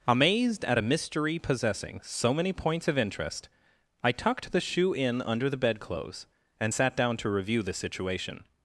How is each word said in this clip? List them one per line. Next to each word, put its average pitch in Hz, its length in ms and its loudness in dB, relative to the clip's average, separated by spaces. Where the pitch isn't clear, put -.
Amazed 196 580 4
at 120 140 4
a 110 40 2
mystery 151 580 0
possessing 113 640 -2
so - 320 0
many 180 180 0
points 165 360 -2
of 143 100 2
interest, 98 500 -2
I 123 100 4
tucked - 400 0
the 180 80 2
shoe 185 320 0
in 127 300 0
under 117 260 0
the 135 80 -2
bedclothes 107 720 -2
and 107 140 0
sat 131 240 2
down 120 220 2
to 110 120 -2
review 101 320 0
the 95 120 -4
situation. 92 680 -6